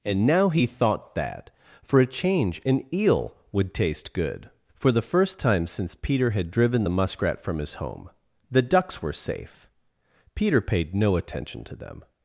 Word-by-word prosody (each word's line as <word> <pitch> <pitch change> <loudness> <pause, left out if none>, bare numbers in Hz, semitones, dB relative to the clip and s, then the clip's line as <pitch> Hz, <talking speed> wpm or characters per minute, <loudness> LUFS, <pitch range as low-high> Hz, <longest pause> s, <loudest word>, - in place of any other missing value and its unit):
And 100 +1 +1
now 185 +8 +5
he 165 -7 +3
thought 120 -4 -1
that - - -6 0.3
for 135 - +5
a 130 - +6
change 130 - -1
an 130 0 +2
eel 200 +2 +2 0.2
would 95 -2 -1
taste 75 - -2
good. - - -4 0.2
For 130 - +3
the 115 -1 +2
first 185 - +1
time 95 - +2
since 95 -4 -5
Peter 130 -4 0
had 90 -6 -3
driven 120 +3 +3
the 85 - 0
muskrat 95 +1 -1
from 80 - -4
his 75 - -5
home - - -10 0.4
the 130 +1 +4
ducks 185 +9 +1
were - - -3
safe. - - -8 0.7
Peter 210 - +3
paid 85 -4 -2
no 100 -2 +3
attention 85 - -7
to - - -14
them. - - -15
120 Hz, 175 wpm, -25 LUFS, 95-140 Hz, 0.7 s, a